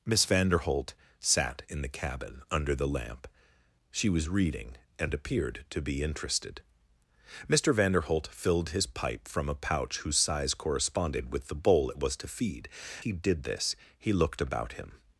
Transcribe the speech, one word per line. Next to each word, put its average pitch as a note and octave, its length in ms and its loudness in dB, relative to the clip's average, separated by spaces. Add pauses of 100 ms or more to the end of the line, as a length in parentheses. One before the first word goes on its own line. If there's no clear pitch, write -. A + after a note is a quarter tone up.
Miss A2 220 4
Vanderholt F2 680 2 (240)
sat - 500 0
in D2 140 -4
the - 120 -8
cabin, C2 540 -8
under D2 260 2
the C#2 120 0
lamp. A#1 400 -4 (640)
She - 180 0
was D#2+ 200 2
reading, D2+ 480 0 (200)
and D2+ 160 -2
appeared D2 560 -2
to - 120 -2
be C#2 200 -2
interested. - 600 -4 (840)
Mister D3+ 240 4
Vanderholt F#2 560 4
filled E2+ 440 0
his F#2+ 160 0
pipe - 400 -6
from C#2+ 200 -2
a D2 80 -2
pouch - 440 -2
whose - 180 0
size D2 380 2
corresponded C#2 760 -2
with - 180 -4
the D2+ 120 -6
bowl D2+ 300 6
it C#2 80 -12
was C2+ 180 -2
to - 100 -10
feed, - 400 -6 (320)
he - 140 -6
did E2 320 0
this G#1+ 300 -4 (240)
he G#2+ 140 0
looked D#2+ 300 2
about C2 300 -4
him. - 280 -14 (180)